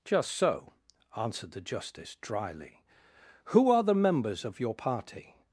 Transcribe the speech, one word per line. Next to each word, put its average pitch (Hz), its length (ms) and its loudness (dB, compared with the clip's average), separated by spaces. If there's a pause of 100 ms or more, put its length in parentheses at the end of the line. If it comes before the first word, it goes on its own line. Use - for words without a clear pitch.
"Just 175 260 0
so," 139 420 0 (420)
answered 110 360 -6
the 98 100 -12
justice - 540 -10
dryly. 90 680 -8 (640)
"Who 254 240 6
are 233 140 6
the 208 120 4
members 156 500 2
of 107 140 -8
your 113 160 -2
party?" - 640 -6 (140)